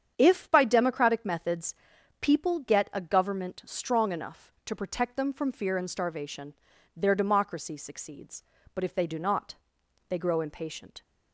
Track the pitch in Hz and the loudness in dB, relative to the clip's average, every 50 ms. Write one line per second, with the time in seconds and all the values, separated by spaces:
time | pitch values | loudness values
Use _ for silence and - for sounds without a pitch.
0 | _ _ _ - 247 339 370 - - _ - 302 277 214 240 226 240 254 240 - | _ _ _ 6 6 6 6 4 0 _ 4 4 6 6 4 4 4 2 2 2
1 | 247 233 226 220 - 202 175 165 _ 175 175 170 - - - _ _ _ _ _ | 2 2 2 0 -2 -6 -6 -4 _ -4 -4 -4 -6 -12 -12 _ _ _ _ _
2 | _ _ _ _ - - 285 294 - 359 349 330 262 - 214 202 202 - - 202 | _ _ _ _ 2 2 2 4 2 -2 -2 -2 2 2 2 2 2 0 -6 -8
3 | 180 160 - 190 185 202 196 190 185 180 - - - - - - - - 247 226 | -4 2 2 2 2 2 -4 -6 -6 -8 -10 -14 -18 -12 -12 -10 -4 0 2 2
4 | 220 202 180 160 120 113 165 - - _ _ _ _ - 220 - 202 - - - | 2 2 -2 -6 -6 -10 -12 -16 -20 _ _ _ _ -10 -8 -8 -8 -8 -2 -4
5 | 240 - _ - 269 277 269 - 294 269 - - 208 190 190 185 180 180 - - | -4 -2 _ -4 -4 -4 -4 -2 -4 -4 -4 -4 -4 -2 -2 -2 -4 -4 -4 -4
6 | 180 175 160 156 147 147 - - 143 147 - _ _ _ _ _ _ _ _ 165 | -4 -4 -4 -6 -10 -10 -10 -12 -14 -14 -16 _ _ _ _ _ _ _ _ 0
7 | 180 196 196 190 196 202 208 202 202 - - - - - 156 143 - - - - | 2 2 2 2 2 4 4 2 2 0 -6 -10 -10 -10 -12 -12 -12 -14 -14 -14
8 | - - 147 - - - - - _ _ _ _ _ - _ 190 180 180 _ - | -14 -14 -14 -16 -16 -18 -18 -20 _ _ _ _ _ -10 _ -4 -4 -2 _ -2
9 | 175 160 160 156 165 196 208 160 - - - _ _ _ _ _ _ _ _ _ | -2 -2 -2 -4 0 0 0 -2 -4 -8 -20 _ _ _ _ _ _ _ _ _
10 | _ _ 180 175 175 180 170 160 160 151 - - 165 160 - - - - _ - | _ _ -6 -2 0 0 0 0 -2 -4 -6 -8 -10 -10 -10 -12 -16 -18 _ -20
11 | _ _ _ _ _ _ | _ _ _ _ _ _